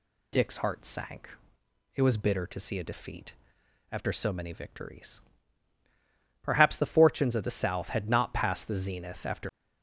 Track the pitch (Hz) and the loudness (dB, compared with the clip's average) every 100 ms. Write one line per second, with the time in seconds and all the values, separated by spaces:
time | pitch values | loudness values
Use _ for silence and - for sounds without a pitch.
0 | _ _ _ 131 117 - 107 - - - | _ _ _ 0 0 0 -2 -2 -2 -2
1 | - - - - - _ _ _ _ - | -4 -12 -16 -20 -20 _ _ _ _ 2
2 | 131 110 104 95 85 - - 95 82 - | 2 4 2 0 -2 -2 -2 -2 -4 -8
3 | - 87 - - _ _ _ _ _ 110 | -10 -12 -16 -20 _ _ _ _ _ -4
4 | - - 107 92 85 85 - - - - | -2 0 0 -2 -6 -10 -12 -10 -12 -10
5 | - - - _ _ _ _ _ _ _ | -10 -12 -14 _ _ _ _ _ _ _
6 | _ _ _ _ - 127 151 - 139 - | _ _ _ _ -2 6 6 6 2 6
7 | 160 - 131 113 113 - 104 92 - 117 | 6 6 0 2 0 0 0 -2 -2 -4
8 | 104 120 123 - 104 90 - 101 92 90 | 2 2 2 0 0 0 0 -2 -2 -4
9 | 90 90 - - 95 _ _ _ | -8 -8 -6 -6 -8 _ _ _